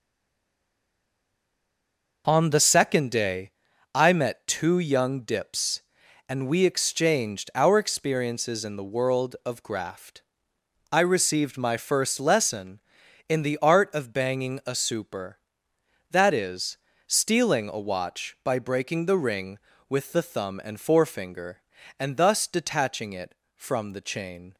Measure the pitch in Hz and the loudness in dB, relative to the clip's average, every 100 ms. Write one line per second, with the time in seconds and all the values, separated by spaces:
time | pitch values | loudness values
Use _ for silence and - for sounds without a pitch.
0 | _ _ _ _ _ _ _ _ _ _ | _ _ _ _ _ _ _ _ _ _
1 | _ _ _ _ _ _ _ _ _ _ | _ _ _ _ _ _ _ _ _ _
2 | _ _ - 160 165 147 - 170 208 180 | _ _ 2 2 4 4 6 6 6 2
3 | 131 117 101 92 95 _ _ _ _ 131 | 2 0 0 -4 -10 _ _ _ _ 4
4 | 160 180 123 - - - 156 180 160 131 | 6 6 0 -2 -8 -2 0 0 2 2
5 | 127 139 113 107 - - - - _ _ | 2 -2 -4 -4 -4 -6 -4 -6 _ _
6 | _ - - 135 131 175 180 170 - - | _ -20 -8 -6 -2 2 2 2 -4 0
7 | 165 147 110 98 - 127 151 214 208 - | 2 2 -2 -6 -8 2 4 4 0 -4
8 | 139 127 123 117 - 110 107 101 98 113 | -2 -2 -2 -4 -6 -6 -6 -8 -6 0
9 | 127 127 127 - 123 120 - 98 90 - | 2 2 -2 -6 -10 -10 -6 -6 -6 -10
10 | - - _ _ _ _ _ _ _ 156 | -20 -20 _ _ _ _ _ _ _ 2
11 | 175 185 - 156 143 131 123 117 - 139 | 4 2 2 0 -2 -2 -2 -2 0 0
12 | 135 - 139 214 - 107 92 98 _ _ | 0 0 2 2 2 -4 -12 -18 _ _
13 | _ - - 160 147 147 151 185 196 151 | _ -20 -4 -2 0 2 6 6 4 -4
14 | 127 120 131 131 131 131 - 123 - 117 | -4 -2 -2 -2 -4 -6 -6 -4 -2 -4
15 | 101 98 90 - _ _ _ _ _ _ | -6 -10 -10 -14 _ _ _ _ _ _
16 | _ 185 202 139 92 90 - - _ _ | _ 2 4 2 -2 -6 -8 -10 _ _
17 | _ - - 226 240 135 104 107 104 95 | _ -2 2 2 4 2 0 -6 -4 -2
18 | 87 - - - - 127 120 127 131 165 | -4 -8 -14 -8 -2 -2 0 -4 -2 -4
19 | 170 190 127 101 95 101 _ _ _ 135 | 0 0 0 -4 -8 -16 _ _ _ -4
20 | - 170 160 120 98 95 104 107 - 160 | 0 -2 -2 -6 -6 -8 -12 -10 4 4
21 | 156 - 92 90 87 90 _ _ - - | 4 -2 -10 -10 -12 -14 _ _ -20 -8
22 | 139 135 180 214 - 175 - 156 131 - | -8 2 2 2 -2 -4 -4 -2 -2 -4
23 | 107 95 90 _ _ _ - 127 104 98 | -10 -10 -12 _ _ _ -4 -4 -4 -10
24 | - 117 92 87 90 | -8 -8 -8 -12 -18